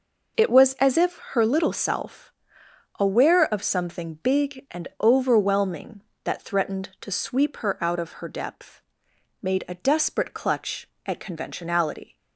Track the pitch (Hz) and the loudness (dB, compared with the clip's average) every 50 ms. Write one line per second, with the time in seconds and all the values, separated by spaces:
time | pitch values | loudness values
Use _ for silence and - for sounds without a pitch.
0 | _ _ _ _ _ _ _ - 214 - 233 254 269 262 - - 269 269 247 320 | _ _ _ _ _ _ _ 2 2 6 8 6 6 6 4 0 0 2 4 4
1 | 349 349 - - - - - 240 220 220 254 320 339 214 185 - - - - - | 2 2 0 -10 -16 -4 0 0 2 2 2 2 0 0 -2 -4 -4 -4 -4 -4
2 | - 220 - - - _ _ _ _ _ _ - - - - _ _ _ _ - | -4 -10 -14 -20 -20 _ _ _ _ _ _ -20 -20 -20 -20 _ _ _ _ -2
3 | 202 196 190 226 269 311 349 370 320 - 214 190 - - - 185 175 170 - - | 0 2 4 4 4 6 6 4 2 2 0 -4 -4 -4 -2 -2 -4 -4 -6 -6
4 | 170 165 156 156 _ 254 277 285 285 277 - 262 _ _ - 180 165 - _ _ | -8 -8 -10 -4 _ 0 2 2 0 -2 -6 -14 _ _ -10 -10 -10 -10 _ _
5 | - 226 254 269 254 262 240 220 185 196 196 202 202 190 175 - - - - - | 4 4 4 4 4 4 2 4 4 2 2 2 0 0 -4 -6 -10 -14 -16 -18
6 | _ _ _ _ _ 175 - - _ - 202 196 - - 196 190 190 - _ _ | _ _ _ _ _ -4 -4 -4 _ -2 -2 -2 0 0 -4 -6 -6 -8 _ _
7 | - 214 - - - - - 262 285 285 - - - 208 - - 175 170 175 170 | -10 -8 -8 -8 -8 -4 0 0 0 0 -2 -4 -4 -4 -2 -2 -2 -2 -2 -2
8 | 170 160 - - 175 165 170 - - - _ _ - - - _ _ _ _ _ | -4 -8 -8 -10 -10 -8 -6 -6 -8 -8 _ _ -20 -20 -20 _ _ _ _ _
9 | _ _ _ _ _ _ _ _ - 190 185 185 - - 180 _ _ 262 294 311 | _ _ _ _ _ _ _ _ -4 -2 -2 -2 -2 -6 -12 _ _ 2 2 2
10 | - - _ - 185 - _ - - 190 147 143 - - - - - _ _ _ | 0 -2 _ -4 -4 -4 _ -6 -2 -2 -2 -2 -4 -10 -10 -10 -14 _ _ _
11 | _ - 175 - - - 170 151 135 143 147 - 170 165 170 175 165 151 - - | _ -8 -8 -8 -8 -10 -8 -8 -8 -10 -8 -10 -6 -2 0 0 0 0 -4 -10
12 | - _ _ _ _ _ _ | -14 _ _ _ _ _ _